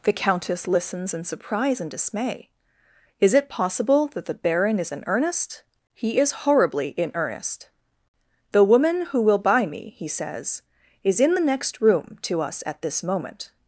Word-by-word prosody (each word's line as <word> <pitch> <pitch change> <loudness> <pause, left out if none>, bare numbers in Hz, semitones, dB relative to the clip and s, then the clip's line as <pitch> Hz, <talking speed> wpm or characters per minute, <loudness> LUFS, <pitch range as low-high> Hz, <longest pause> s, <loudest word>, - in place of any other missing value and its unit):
'The 210 - +3
Countess 185 -2 -1
listens 180 +1 -1
in 165 0 -6
surprise 215 +10 -2
and 160 -3 -7
dismay. 225 +4 -4 0.7
Is 200 +3 +5
it 280 0 +4
possible 245 +11 +1
that 290 - -9
the - - -4
Baron 190 +5 +1
is 170 -1 -4
in - - -9
earnest? 290 - -1 0.3
He 225 -1 -4
is 280 +1 +2
horribly 285 0 +3
in - - -1
earnest. - - -5 0.8
"The 205 0 +7
woman 310 - +5
who 260 -7 0
will 215 -2 +5
buy 200 +3 +3
me," 215 +8 -12
he 160 - -9
says, - - -5 0.4
"is 195 +1 +2
in 295 +7 +5
the 365 -3 +2
next 270 -4 -1
room 220 0 +3
to 175 -3 -2
us 145 -3 -5
at 155 - -7
this 160 0 -3
moment. 185 -1 -5
205 Hz, 170 wpm, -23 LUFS, 180-265 Hz, 0.8 s, The